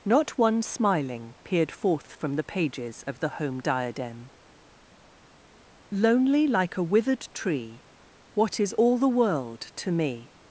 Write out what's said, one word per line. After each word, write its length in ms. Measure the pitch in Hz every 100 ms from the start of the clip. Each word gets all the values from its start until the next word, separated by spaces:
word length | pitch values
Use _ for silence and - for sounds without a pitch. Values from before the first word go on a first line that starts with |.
Not 320 | 202 247 311
one 280 | - 226 226
smiling 720 | 220 - 214 175 131 120 117 -
peered 280 | - 175 160
forth 440 | - 196 156 -
from 180 | - 147
the 100 | 143
pages 600 | - 185 160 - 120 -
of 140 | - 127
The 180 | 156 -
Home 220 | 147 131
Diadem. 720 | 147 131 123 120 123 117 123 - - - - - - - - - - - - - - - -
Lonely 560 | 196 220 247 262 285 302
like 280 | 202 180
a 80 | -
withered 440 | 170 208 233 262 -
tree, 500 | - 185 143 113 117 - - - - -
What 280 | - 214 -
is 140 | 202
all 240 | - 240 247
the 180 | 269
world 440 | 247 226 151 120 117 -
to 160 | - 190
me? 420 | 170 151 117 117 - -